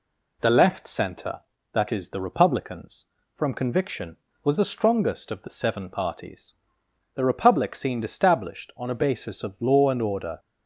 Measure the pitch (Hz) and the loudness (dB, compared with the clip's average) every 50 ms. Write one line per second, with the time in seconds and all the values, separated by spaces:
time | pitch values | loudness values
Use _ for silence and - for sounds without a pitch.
0 | _ _ _ _ _ _ _ _ - 113 117 131 170 190 - - _ - - - | _ _ _ _ _ _ _ _ 2 4 6 6 6 4 2 -4 _ -8 -2 -2
1 | 104 92 90 - - 92 90 - _ _ _ _ _ _ - 113 107 - 117 101 | -2 -2 -2 -8 -8 -8 -8 -8 _ _ _ _ _ _ -2 -2 0 0 -2 -4
2 | 87 - - 98 92 90 _ - 175 180 139 101 - - 92 82 - - - - | -4 -6 -6 -6 -6 -6 _ 4 4 4 4 -2 -4 -6 -14 -12 -12 -14 -14 -14
3 | - _ _ _ _ _ _ _ 151 139 123 - 135 123 120 180 185 - - - | -14 _ _ _ _ _ _ _ -4 -4 -2 -2 -2 0 0 -2 -2 -2 -8 -8
4 | 95 82 82 _ _ _ _ _ _ 147 151 175 196 - - - - 220 240 233 | -8 -10 -10 _ _ _ _ _ _ 0 2 2 0 0 0 2 2 4 4 4
5 | 175 113 90 - - - 107 92 - - - - - 113 - 104 95 92 - - | 2 0 -2 -2 -6 -6 -8 -8 -8 -10 -6 -2 -2 -2 -2 -2 -10 -8 -4 -4
6 | 95 87 82 - - 85 - - - - _ _ _ _ _ _ _ _ _ _ | -4 -4 -4 -6 -14 -14 -14 -14 -16 -16 _ _ _ _ _ _ _ _ _ _
7 | _ _ _ - 131 127 127 - - 240 208 156 120 98 - - - 135 123 117 | _ _ _ 0 0 0 0 4 4 4 4 4 -2 -2 -4 -4 -4 -2 -2 -2
8 | 107 107 - - - 185 175 127 101 85 - - - - _ - 123 123 123 113 | -4 -4 -2 2 4 4 4 4 0 -10 -10 -12 -16 -16 _ -8 -6 -6 -6 -2
9 | 143 143 131 - - 110 104 - - 104 98 _ 117 120 135 139 139 135 131 120 | -2 -2 -2 -2 -2 -2 -2 -2 -4 -4 -6 _ 2 4 4 6 4 4 2 0
10 | 113 104 98 95 90 82 80 - _ _ _ _ _ | -2 -2 -2 -4 -6 -8 -10 -10 _ _ _ _ _